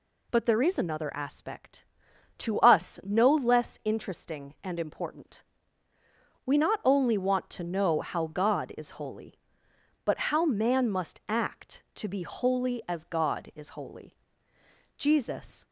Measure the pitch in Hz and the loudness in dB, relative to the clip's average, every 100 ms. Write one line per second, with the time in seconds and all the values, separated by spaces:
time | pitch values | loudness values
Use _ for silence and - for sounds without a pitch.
0 | _ _ _ 233 226 220 302 - 175 156 | _ _ _ 0 2 4 2 2 -2 -2
1 | 151 - 143 - - - - - _ _ | -4 -4 -8 -8 -10 -14 -16 -20 _ _
2 | _ _ _ - - 208 233 214 - - | _ _ _ -6 -2 6 8 8 4 -6
3 | - 214 247 302 240 240 240 - 214 220 | -2 4 6 4 4 2 0 -6 -4 -2
4 | - 180 - 151 139 - 190 170 160 - | -4 -8 -8 -10 -10 -10 -8 -6 -6 -6
5 | 170 151 - - _ _ _ _ _ _ | -10 -10 -18 -20 _ _ _ _ _ _
6 | _ _ _ _ - 285 320 427 254 277 | _ _ _ _ 0 2 2 2 4 4
7 | 254 208 190 196 - - 170 190 196 156 | 4 2 2 0 -2 -8 -4 0 2 0
8 | - 175 165 156 202 175 131 - - - | -2 -4 -4 0 0 0 -4 -8 -12 -8
9 | 143 104 - _ _ _ _ _ _ _ | -10 -10 -14 _ _ _ _ _ _ _
10 | - - - 302 339 202 226 262 247 190 | -2 0 0 2 2 2 2 2 2 0
11 | 175 - - 226 190 - - - _ - | -4 -8 -4 -2 -2 -6 -18 -18 _ -8
12 | 202 196 170 - 254 254 254 247 - 170 | -6 -4 -6 -2 0 2 0 -2 -4 -8
13 | - 165 151 113 - - 147 - 131 - | -4 -2 0 -2 -8 -14 -12 -10 -10 -12
14 | - _ _ _ _ _ _ _ _ _ | -16 _ _ _ _ _ _ _ _ _
15 | - 302 220 147 - - - | 2 2 2 -6 -6 -8 -6